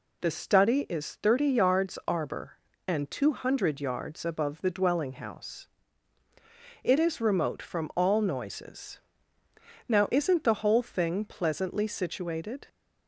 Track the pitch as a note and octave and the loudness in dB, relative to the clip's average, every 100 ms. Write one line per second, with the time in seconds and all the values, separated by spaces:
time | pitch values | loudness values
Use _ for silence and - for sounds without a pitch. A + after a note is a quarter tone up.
0 | _ _ E3+ - - G3 G3 C4+ - E3+ | _ _ -4 -4 4 6 6 2 -2 -6
1 | - - G#3 B3+ D4 B3 F#3 F#3 F#3+ - | -6 -2 0 2 2 2 4 2 -2 -6
2 | - E3+ D3 - C#3 - _ _ - D#3+ | -4 -2 -2 -6 -8 -18 _ _ -4 -2
3 | C#3+ - C#4+ A#3 B3+ C4+ F3 C#3+ C#3 B2 | -2 0 0 2 -2 2 0 0 -4 -4
4 | B2+ D#3+ E3+ D#3+ D3 D3+ F#3 F#3 F#3 F3 | -6 -6 -6 -2 -4 -2 -4 0 0 2
5 | C#3 C3 A2 - - - - _ _ _ | -2 -6 -10 -10 -14 -16 -20 _ _ _
6 | _ _ _ _ _ - - - - C#4 | _ _ _ _ _ -20 -20 -4 2 4
7 | E4 - A3+ F#3+ C3+ - - F3 D#3 - | 2 2 0 2 0 -2 -6 -4 -4 0
8 | F#3 G#3+ G#3 C3 G2+ - - - - - | 2 2 2 -2 -6 -10 -14 -16 -16 -18
9 | _ _ _ _ _ _ - - - G#3+ | _ _ _ _ _ _ -20 -20 0 2
10 | - C#4+ E4 F4 A#3+ G#3+ G#3 A3+ - - | 4 2 4 2 2 2 4 2 2 -2
11 | E3 F#3 G#3+ - E3+ D3+ F#3+ - G#3+ - | 0 -2 -4 -2 -2 0 -2 -2 -4 -2
12 | F3 - E3+ E3 F#3 C#4 - _ _ _ | -6 -4 -4 -4 -6 -10 -14 _ _ _